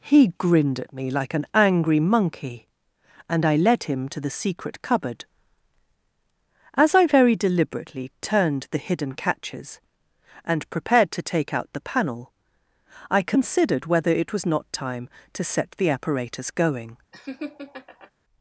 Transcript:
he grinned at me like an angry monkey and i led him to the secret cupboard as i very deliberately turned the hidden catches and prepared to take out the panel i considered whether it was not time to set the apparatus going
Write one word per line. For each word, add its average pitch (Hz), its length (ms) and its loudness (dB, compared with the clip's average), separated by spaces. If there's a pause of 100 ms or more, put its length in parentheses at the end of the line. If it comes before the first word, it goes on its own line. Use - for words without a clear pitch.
he 285 280 6 (100)
grinned 151 400 2
at - 120 -10
me 131 200 -6
like 135 240 -2
an 151 180 0
angry 175 460 4
monkey 160 680 0 (640)
and 165 160 0
i 151 100 4
led 196 280 2
him 131 260 -4
to - 100 -8
the 139 120 -4
secret - 500 -6
cupboard 139 440 -4 (1500)
as 311 220 4
i 370 100 8
very 254 300 6
deliberately 160 840 -2
turned 160 520 0
the 147 80 -2
hidden 139 340 -4
catches - 640 -6 (640)
and 160 280 -4
prepared 233 400 2
to - 100 -8
take - 320 -4
out 135 200 -4
the 285 80 -8
panel 123 520 -6 (760)
i 196 120 2
considered 214 640 0
whether 165 260 0
it 165 220 -2
was 196 120 -6
not 160 280 -2
time 123 340 -8 (260)
to 190 100 -8
set - 280 -4
the 185 180 -2
apparatus 127 600 -4
going 123 480 -2 (1400)